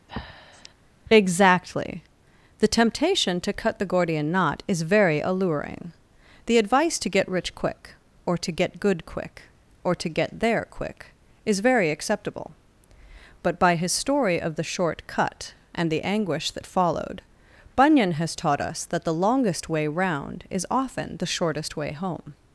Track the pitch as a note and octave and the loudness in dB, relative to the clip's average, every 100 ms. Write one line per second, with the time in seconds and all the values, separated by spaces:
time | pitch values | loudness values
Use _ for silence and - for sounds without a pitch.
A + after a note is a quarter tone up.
0 | _ - - - - - - _ _ _ | _ -12 -12 -20 -20 -20 -20 _ _ _
1 | - A3 F#3+ E3+ F#3+ F3+ - - - E3+ | 4 4 6 4 6 6 0 -8 -6 -10
2 | _ _ _ _ _ - G#3+ - A3+ - | _ _ _ _ _ -2 0 4 2 2
3 | D#4+ F#4+ - F3 G#3 G3 A3+ - F#3 F3+ | 0 2 0 -2 -4 -2 -4 -4 -2 0
4 | E3+ D#3 D3 F#3 D#3+ C#3+ - F3 D#3+ G#3+ | 0 0 0 2 0 -2 -4 -4 2 4
5 | F#3+ D3+ - F#3 F#3+ D3 - - E3+ - | 4 2 0 0 0 -2 -6 -12 -14 -18
6 | _ _ - - - A#3 G3+ C4 E4 - | _ _ -20 -14 2 2 4 2 2 -2
7 | G3 G3 - F#3 - - - - - - | 0 0 0 -2 -4 -4 -6 -6 -18 -20
8 | _ _ - E3+ - D#3+ F3+ - G3+ F3 | _ _ -4 -4 -4 -2 -4 0 0 0
9 | - - - - - _ _ _ - F3 | -4 -10 -12 -16 -20 _ _ _ -4 -2
10 | F3 D#3 D#3 D#3+ A3+ G3 - - - - | -2 -2 -2 0 0 0 -2 -8 -10 -10
11 | - _ _ _ - G3 A#3+ B3+ E3 D3+ | -20 _ _ _ -2 2 4 4 2 0
12 | - G#3 - - - - _ _ _ - | -2 -4 -4 -10 -14 -16 _ _ _ -20
13 | - - - - F3+ E3 F3+ E3+ F3 - | -20 -20 -20 -4 -4 4 4 4 0 -2
14 | - C#4+ A3 E3+ D#3+ D#3 D#3+ - E3+ - | 0 2 2 0 -2 -4 -6 -2 -2 -2
15 | - - E3+ - - - _ - E3+ D#3 | -6 -2 -2 -4 -18 -18 _ -4 -2 -2
16 | - G#3 F#3+ D3+ - - - F#3+ F3+ - | -2 -2 -2 -4 -4 -10 -4 0 0 0
17 | - - _ _ _ - - - C#4+ D4+ | -6 -10 _ _ _ -20 -6 4 6 6
18 | F#3+ D#3 E3 - D#3+ C#3+ E2 D#3+ - E3+ | 4 0 -4 -2 0 0 -2 -6 -6 -4
19 | E3 D#3+ G3 C4 A#3 D#3+ - D#3+ D3+ D#3 | -2 0 2 2 0 -2 -4 -2 -2 -2
20 | F#3+ D3 - - - F#3 F3+ B3 C4 - | -2 -2 -6 -12 -8 -6 -2 -2 -2 -6
21 | - E3 F3 - E3+ D3+ D#3 - D3 D3 | -8 -6 -6 -2 -2 -2 -8 -6 -8 -6
22 | F#3+ D#3+ - - _ | -6 -6 -12 -20 _